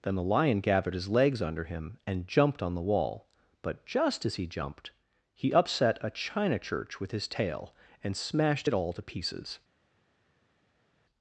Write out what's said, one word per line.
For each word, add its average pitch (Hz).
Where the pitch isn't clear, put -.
Then 98
the 90
Lion 107
gathered 95
his 92
legs 123
under 80
him 80
and 92
jumped 143
on 90
the 87
wall; 82
but -
just 285
as 110
he 92
jumped, 76
he -
upset 156
a 107
china 190
church -
with 95
his 104
tail 82
and 98
smashed 151
it 131
all 87
to -
pieces. -